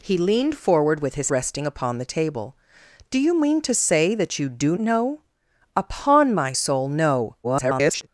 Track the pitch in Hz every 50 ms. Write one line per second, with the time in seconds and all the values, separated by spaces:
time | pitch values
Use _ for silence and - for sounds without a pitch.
0 | - - 190 175 175 190 214 240 262 302 294 - - - 175 156 147 151 156 147
1 | 147 135 - 139 135 - 147 127 127 - - 139 147 147 - - 135 123 120 120
2 | 123 - - 160 160 156 147 120 104 120 - _ _ _ _ - - - - -
3 | - _ - 262 277 330 349 330 294 294 302 311 294 - 233 - - - 180 156
4 | 160 185 226 214 175 - - - 143 135 123 120 139 147 170 220 220 226 226 226
5 | 233 262 294 302 _ _ _ _ _ _ _ _ _ _ _ 202 190 _ - -
6 | - 285 285 302 294 262 220 170 139 131 131 - - - 139 131 131 139 143 156
7 | 160 151 135 127 113 104 - _ - - 131 143 - - - 131 - - - -
8 | - _